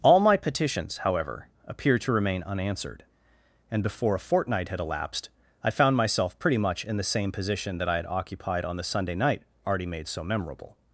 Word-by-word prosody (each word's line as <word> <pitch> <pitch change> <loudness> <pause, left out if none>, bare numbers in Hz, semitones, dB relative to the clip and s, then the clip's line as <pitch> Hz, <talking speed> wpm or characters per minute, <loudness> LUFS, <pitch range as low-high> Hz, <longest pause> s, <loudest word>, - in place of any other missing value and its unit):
All 185 - +11
my 210 +1 +8
petitions, 155 -6 -1
however, - - -2 0.2
appeared 130 -5 +2
to 130 - 0
remain 100 -5 +2
unanswered; 95 +1 -5 0.7
and 105 - -1
before 110 0 0
a 95 - -7
fortnight - - +1
had - - -5
elapsed - - -4 0.3
I - - +3
found 135 0 +5
myself 105 -6 +2
pretty 155 -9 +3
much 95 -4 0
in 110 -1 -3
the 100 - -2
same 100 0 0
position 100 -1 -3
that 90 0 -2
I 85 -1 +3
had 85 - -3
occupied 95 -1 -3
on 90 0 -4
the 85 - -6
Sunday 95 -2 -1
night - - +1 0.2
already 95 -2 0
made 80 -3 -7
so - - -5
memorable. 95 -4 -5
100 Hz, 190 wpm, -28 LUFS, 90-110 Hz, 0.7 s, All